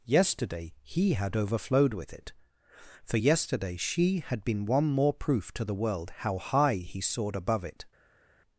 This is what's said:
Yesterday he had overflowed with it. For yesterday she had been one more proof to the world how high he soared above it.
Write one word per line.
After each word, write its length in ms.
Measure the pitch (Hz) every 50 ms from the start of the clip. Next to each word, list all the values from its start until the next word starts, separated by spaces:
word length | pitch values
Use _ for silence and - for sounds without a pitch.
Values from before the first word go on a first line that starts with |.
| _
Yesterday 680 | 110 123 170 196 - - - 120 101 - 85 82 78 - -
he 320 | - - - 165 196 202 147
had 220 | 92 101 98 -
overflowed 580 | 110 104 101 113 107 - - 131 135 143 135 113
with 200 | 90 69 - -
it. 200 | - - - - - - _ _ _ _ _ - - - - - - -
For 140 | - -
yesterday 600 | 113 107 135 160 160 - - 143 104 98 92 87
she 440 | 87 - - - 165 175 185 196 175
had 240 | - - 127 107 -
been 220 | 123 110 101 104
one 260 | 104 123 143 156 151
more 220 | 139 135 139 147 143
proof 380 | - - - 139 107 - - -
to 100 | - 113
the 100 | 98 101
world 380 | 95 110 110 101 85 82 - -
how 200 | - - 110 98
high 380 | 92 - - - 139 147 143 113
he 260 | 92 87 - - 95
soared 340 | 92 - - 127 107 104 98
above 280 | 98 87 113 113 104 90
it. 220 | 78 - _ - - _ _ _ _ _ _ _ _ _ _ _ _ _